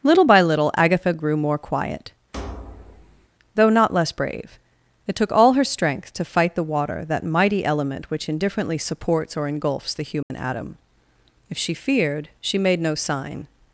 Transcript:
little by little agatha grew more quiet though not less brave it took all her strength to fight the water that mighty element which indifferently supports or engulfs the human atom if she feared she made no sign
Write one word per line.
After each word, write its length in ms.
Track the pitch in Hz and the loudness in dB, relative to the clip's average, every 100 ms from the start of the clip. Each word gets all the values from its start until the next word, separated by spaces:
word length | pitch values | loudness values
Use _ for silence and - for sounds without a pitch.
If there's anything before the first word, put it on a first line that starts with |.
little 220 | 269 349 | 6 6
by 160 | 311 202 | 8 8
little 300 | 170 151 151 | 6 4 2
agatha 380 | - 165 180 180 | 2 2 2 0
grew 240 | 165 151 151 | -2 -2 0
more 220 | 147 147 | 0 -2
quiet 520 | - 139 - - - _ _ - - - - - - - - _ _ _ _ | -4 -4 -4 -8 -12 _ _ -12 -10 -12 -14 -18 -20 -20 -20 _ _ _ _
though 140 | 214 220 | 4 4
not 240 | 226 220 | 6 2
less 180 | 180 160 | 2 -2
brave 480 | - 139 - - - _ _ _ _ - | -4 -6 -6 -14 -20 _ _ _ _ -10
it 80 | |
took 160 | - 214 | -4 0
all 220 | 214 240 | 6 6
her 100 | 262 | 6
strength 500 | 269 - 160 139 - | 0 0 -2 -2 -10
to 100 | - | -8
fight 320 | 170 - 170 175 | -2 0 0 0
the 80 | |
water 400 | 156 151 147 - 156 | -2 -2 -2 -6 -4
that 160 | 156 | -4
mighty 420 | - 160 202 202 | 0 0 2 0
element 460 | - 151 139 139 - | 0 -2 -2 -6 -8
which 180 | 156 - | -8 -6
indifferently 480 | 156 196 - 143 165 | -2 -2 -2 -4 -4
supports 600 | - 156 - 160 156 160 | -6 -6 -2 -2 -2 -6
or 100 | 147 | -6
engulfs 480 | 147 151 135 - | -4 -4 -4 -6
the 80 | - | -8
human 320 | 151 151 - | -6 -6 -6
atom 440 | - 127 117 147 160 _ _ _ _ _ _ _ | -8 -6 -6 -10 -16 _ _ _ _ _ _ _
if 80 | - | -8
she 180 | - | -6
feared 560 | 160 - 269 151 147 151 _ | -6 -2 0 0 -2 -10 _
she 160 | - 196 | -4 0
made 240 | 190 175 | 2 2
no 140 | 165 | 0
sign 520 | 151 - 143 147 - - _ _ | -2 -4 -4 -6 -12 -14 _ _